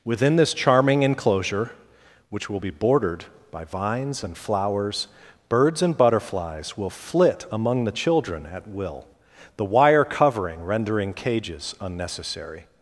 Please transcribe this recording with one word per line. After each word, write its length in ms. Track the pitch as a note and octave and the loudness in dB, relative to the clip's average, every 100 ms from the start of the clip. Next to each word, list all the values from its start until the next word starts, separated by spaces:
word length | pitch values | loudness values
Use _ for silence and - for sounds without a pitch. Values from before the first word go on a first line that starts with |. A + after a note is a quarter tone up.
Within 320 | - A#2 C#3 | -4 0 4
this 200 | E3 D#3 | 4 2
charming 480 | - D3 B2+ C3+ C#3 | 2 4 6 6 4
enclosure, 640 | C#3 C3+ A#2+ G2 F#2+ G2+ A#2 - _ _ _ _ _ | 2 2 2 2 0 -4 -4 -8 _ _ _ _ _
which 180 | G#2+ - | -10 -6
will 100 | G2+ | -6
be 120 | F#2+ | -6
bordered 560 | - A2+ C#3 G2 E2+ - - _ | -2 2 2 0 -4 -12 -20 _
by 140 | E2 E2 | -14 -10
vines 580 | F#2+ G2+ A#2+ C#3 C3+ | -4 -2 -2 -4 -8
and 140 | G2 E2+ | -10 -10
flowers, 720 | - G2+ G2+ G2+ G2+ A2 - - - _ _ | -4 -2 0 -2 -2 -6 -10 -14 -20 _ _
birds 320 | A#2 D3 D#3+ | 4 4 2
and 160 | F3+ D#3 | -2 4
butterflies 800 | A#2+ A2 - G2 E2+ D#2 D#2 - | 6 4 0 -6 -6 -8 -10 -6
will 120 | F#2+ | -8
flit 560 | - - E3+ F3 - - | -8 -4 4 4 2 -6
among 360 | A2 A2+ B2+ A2+ | -2 0 0 -2
the 60 | |
children 540 | - - E3 A2 D#2+ D2+ | -2 0 0 -2 -10 -10
at 220 | F2+ A2 | -14 -12
will, 400 | G2 F#2 C#2 - _ _ _ - - | -8 -8 -10 -18 _ _ _ -20 -8
the 100 | G2+ | 2
wire 400 | A#2 D3 D3+ C#3 | 6 6 6 2
covering 580 | - D3 A2 F2+ E2 | 2 2 2 -6 -6
rendering 500 | E2+ A2 G#2+ A2 G2 | -4 -2 0 -2 -4
cages 600 | F#2 B2+ A2+ F#2+ D#2 - - | -4 -4 -4 -4 -12 -12 -10
unnecessary. 880 | G2 F2 F2 - E2+ - D#2 D#2+ - _ | -8 -8 -8 -10 -10 -10 -12 -14 -20 _